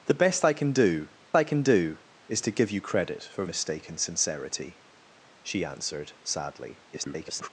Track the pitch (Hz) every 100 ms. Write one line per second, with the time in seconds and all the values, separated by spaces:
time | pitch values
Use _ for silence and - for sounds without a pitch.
0 | - 143 180 180 165 151 143 131 104 80
1 | 76 - - 165 156 147 135 107 82 78
2 | - - - 113 - 107 107 101 - 104
3 | 87 110 - - 90 - - 78 - 78
4 | - 85 - 76 69 - 71 - _ -
5 | _ - - - - 101 78 69 - 73
6 | 73 - - 82 71 - 65 - _ -
7 | 71 78 - - 69